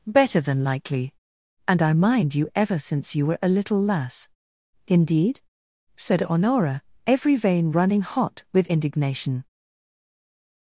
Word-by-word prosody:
Better 225 Hz, -5 st, +4 dB
than 135 Hz, -2 st, -1 dB
likely. 135 Hz, 0 st, -4 dB, 0.5 s
And 190 Hz, -2 st, +3 dB
I 155 Hz, 0 st, +3 dB
mind 190 Hz, -, +3 dB
you 150 Hz, +1 st, -1 dB
ever 205 Hz, -4 st, 0 dB
since 145 Hz, 0 st, -2 dB
you 145 Hz, -1 st, 0 dB
were 165 Hz, -, -1 dB
a -, -, +2 dB
little 200 Hz, +2 st, +1 dB
lass."" 185 Hz, -, -2 dB, 0.6 s
Indeed?" 175 Hz, -, +2 dB, 0.5 s
said 185 Hz, -5 st, +1 dB
Honora, 165 Hz, -, 0 dB, 0.2 s
every 270 Hz, +4 st, +3 dB
vein 180 Hz, -, +1 dB
running 185 Hz, +5 st, +2 dB
hot 225 Hz, +4 st, -4 dB
with 185 Hz, -1 st, +3 dB
indignation. 140 Hz, -5 st, -1 dB
170 Hz, 130 wpm, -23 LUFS, 145-205 Hz, 0.6 s, Better